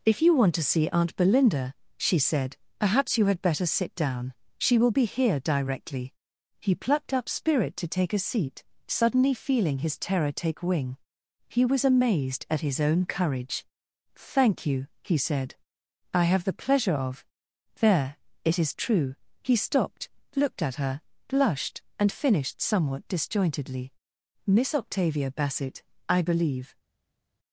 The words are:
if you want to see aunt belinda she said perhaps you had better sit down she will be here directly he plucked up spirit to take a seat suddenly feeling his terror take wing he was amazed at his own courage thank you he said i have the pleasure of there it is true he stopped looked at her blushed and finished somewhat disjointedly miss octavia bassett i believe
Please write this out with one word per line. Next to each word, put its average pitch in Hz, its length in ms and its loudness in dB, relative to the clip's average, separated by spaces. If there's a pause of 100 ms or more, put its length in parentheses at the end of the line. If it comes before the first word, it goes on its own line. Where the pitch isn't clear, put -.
if 220 160 2
you 339 140 6
want 220 220 4
to 165 80 -4
see 156 260 0
aunt 170 260 0
belinda 180 600 2 (200)
she - 220 -2
said 135 400 -2 (220)
perhaps 214 400 0
you 202 80 4
had 196 140 0
better 175 260 0
sit - 260 -4
down 131 400 -4 (240)
she - 220 2
will 240 100 4
be 240 160 2
here 214 340 0
directly 135 760 -4 (460)
he 196 140 0
plucked 277 400 -2
up 254 160 -2
spirit - 480 -2
to 170 100 -6
take 180 240 -2
a 208 80 -2
seat - 440 -4 (240)
suddenly 254 480 2
feeling 180 440 0
his 151 200 -4
terror 165 320 -2
take 160 320 -4
wing 143 340 -2 (520)
he 247 160 2
was 254 200 0
amazed 233 640 2
at 147 120 0
his 139 180 -2
own 156 260 2
courage 135 600 -4 (500)
thank - 500 0
you 139 220 -2 (160)
he 165 140 0
said 135 380 -4 (600)
i 175 80 4
have 175 220 2
the 202 80 -2
pleasure 262 420 0
of 131 280 -4 (520)
there 151 420 2 (260)
it 165 140 0
is 165 160 -2
true 147 420 -2 (280)
he 247 120 2
stopped - 540 -2 (260)
looked 277 280 -2
at 135 120 -2
her 135 260 -4 (260)
blushed 262 560 -2 (160)
and 208 120 2
finished 185 480 0
somewhat 147 500 -2
disjointedly 143 840 -4 (560)
miss 214 260 2
octavia 160 580 0
bassett 139 520 -4 (240)
i 180 140 2
believe 160 520 -2 (800)